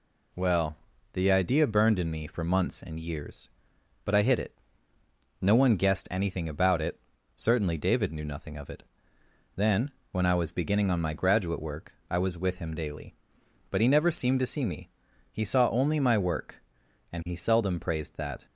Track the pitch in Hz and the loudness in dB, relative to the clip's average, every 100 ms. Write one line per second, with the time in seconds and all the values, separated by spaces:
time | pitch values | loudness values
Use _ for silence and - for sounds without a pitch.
0 | _ _ _ - 92 87 78 78 _ _ | _ _ _ -2 2 2 0 -6 _ _
1 | _ 92 95 95 90 139 139 107 110 95 | _ 0 4 4 2 2 2 4 4 2
2 | 82 80 76 - 85 92 85 - - 80 | 0 -4 -6 -4 0 2 0 -2 -6 -8
3 | 82 78 82 - - _ _ _ _ _ | -4 -6 -6 -12 -16 _ _ _ _ _
4 | - 104 107 123 - _ _ _ _ _ | 0 2 2 0 -2 _ _ _ _ _
5 | _ _ _ _ 92 117 135 95 95 98 | _ _ _ _ 4 4 4 2 2 0
6 | - 92 98 92 80 76 92 85 80 - | -2 -4 -2 -2 -6 0 2 2 0 -4
7 | _ _ _ - - 117 92 82 92 123 | _ _ _ -4 0 2 2 0 0 0
8 | 92 76 76 73 - 76 71 78 - _ | -2 -4 -6 -6 -8 -10 -10 -12 -16 _
9 | _ _ _ _ _ - 107 98 135 _ | _ _ _ _ _ 0 2 2 0 _
10 | _ 92 90 90 85 - 80 101 98 87 | _ 0 2 2 0 -2 0 0 2 0
11 | 82 78 92 110 90 80 78 76 - _ | -2 0 2 2 0 -4 -6 -8 -12 _
12 | _ 90 92 85 92 90 80 80 78 73 | _ -2 -2 -2 -4 -2 -6 -4 -6 -8
13 | 85 _ _ _ _ _ _ 95 120 147 | -14 _ _ _ _ _ _ 0 2 4
14 | 165 - 127 131 127 - 117 78 - _ | 2 0 0 0 0 -2 -4 -6 -10 _
15 | _ _ _ - 107 131 123 113 143 156 | _ _ _ -4 0 2 2 2 0 0
16 | 131 110 90 80 - - _ _ _ _ | 2 2 0 -2 -6 -20 _ _ _ _
17 | _ 85 87 85 - 113 95 90 - 78 | _ -8 -4 -2 2 2 2 -2 -2 -2
18 | 76 - 73 67 - | -4 -6 -6 -6 -12